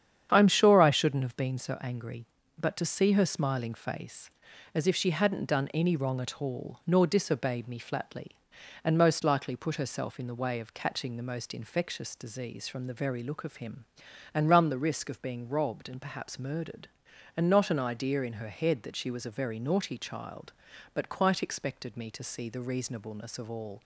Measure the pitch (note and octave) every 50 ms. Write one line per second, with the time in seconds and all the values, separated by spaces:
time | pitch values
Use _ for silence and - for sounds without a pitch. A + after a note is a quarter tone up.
0 | _ _ _ _ _ - F#3 G3+ G#3 F#3+ - - - G#3 G#3 F#3+ E3 D3 C3+ -
1 | - D3+ C3 C#3 C3 B2 - - C3+ C3 C3 B2 - - C3 - - B2 B2 A#2
2 | A#2 A#2 A#2+ A#2 A#2 _ _ _ _ _ _ - D#3 D#3 - - E3+ - - -
3 | F#3+ G3+ G3+ G#3 F#3+ - - - D3+ C3+ C3+ C3 A#2+ A#2 A2+ - - B2 - -
4 | F3 - - - - - _ _ _ - - - - - _ D#3+ C#3+ F#3 F3 -
5 | - F#3 D#3 D3+ G3+ G#3 G3 - - - D3+ C3+ C#3 - - D#3 E3+ F3+ E3+ C#3
6 | C3+ C3 C3 B2+ B2+ - - - D3 C3+ B2 A#2+ - - - - _ E3 F3 F#3
7 | F3+ D3+ G3 G3+ - - D3 B2 - C3 B2 A#2+ A2+ B2 B2 A#2 - - C#3+ C#3
8 | - _ - - - - - _ _ _ - - - - - - _ E3 D#3+ E3
9 | E3+ E3 D#3 - - D3+ C#3 C#3 - - B2+ - - E3 D3+ - C#3 A#2+ - -
10 | B2+ A2 - - B2 B2 A#2+ A#2+ B2+ B2+ B2 A#2 A2+ - _ - - - - -
11 | - B2+ A#2 A#2 A#2+ B2+ B2 A#2+ - - - - A2+ - - E3+ F3 - - -
12 | - - - _ - A#2 G#2+ B2+ B2 A#2 - A2 - - - C3 B2+ B2+ A#2+ -
13 | C#3+ C#3 B2+ A#2+ A#2+ B2+ D#3 - - D3+ - - A#2+ A2 G#2+ - A2+ _ _ -
14 | - - - - - - - D#3 D3+ D#3 F3 F3 E3+ D3+ C3+ B2+ C#3+ D#3+ - -
15 | - - B2 - - C3 B2 A#2+ A#2+ A#2 C#3 D3+ D3+ B2 G#2+ - - - B2+ C3
16 | - C#3+ - C3+ - - - - C3 C3+ D3 E3 E3 - - - - - _ _
17 | _ - - - - - _ - E3+ F3 F#3+ G3+ G3 - F3 C#3+ C3 A#2+ A#2+ A#2
18 | C3+ C3 C#3 C#3 C3 A#2+ A2+ G#2 A2+ G#2+ G2+ - E3 E3 D#3 A2+ - - - -
19 | - C3 A#2+ A#2+ - A#2+ G#2+ - C3+ A#2+ A2 A2 A#2+ C#3 F3+ G3+ - - C3+ A#2
20 | - - - A2 A2+ - - - - - _ _ _ - - - - - _ D3
21 | - - - - F#3+ F#3+ F#3+ - - - - - - C3+ - _ - A#2+ - B2
22 | A2+ A2+ - - B2 - - - A#2+ A2+ G#2+ B2+ A#2+ B2+ B2+ B2+ A#2+ - C3 A2
23 | G#2 A2 G#2+ G#2 A2 A#2 - - A#2 A2 A#2 A2+ A2 G#2 G2 G#2 _